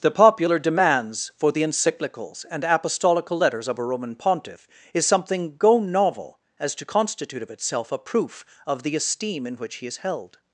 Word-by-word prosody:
The - - +5
popular 185 -4 +6
demands 160 - +2
for 150 -1 +3
the 155 - -1
Encyclicals 155 +1 -2
and - - -7
Apostolical 170 +1 +2
Letters 120 -8 +1
of 125 - -3
a 120 - -4
Roman 125 -1 -5
Pontiff 185 +2 -2 0.3
is 165 -2 +2
something 185 -5 +1
go 225 +3 +7
novel 195 -3 -1 0.2
as 145 - -3
to 145 - -10
constitute 210 - -2
of - - -10
itself - - -4
a - - -2
proof - - -4 0.2
of 140 -3 -4
the 150 +1 -2
esteem 175 - -2
in 125 0 -7
which 120 - -9
he 125 - -10
is 120 - -7
held. 185 - -7
160 Hz, 180 wpm, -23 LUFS, 130-185 Hz, 0.3 s, go